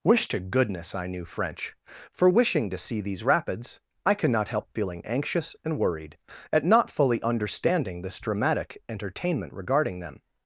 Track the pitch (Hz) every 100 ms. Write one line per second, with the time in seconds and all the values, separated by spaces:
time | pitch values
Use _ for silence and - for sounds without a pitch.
0 | 160 233 - 101 95 127 117 90 85 98
1 | 90 90 85 - 87 - - - - -
2 | - - 185 185 233 151 104 87 - 110
3 | 98 92 113 160 127 98 120 - _ _
4 | 180 202 151 113 104 107 - - 98 87
5 | - 123 - 175 - - 156 143 101 80
6 | 80 - _ - - 151 156 226 - -
7 | 135 117 117 120 104 - 120 180 101 87
8 | 92 - - 104 135 120 76 - - 107
9 | 101 - 180 147 80 95 92 139 135 90
10 | 82 67 _ _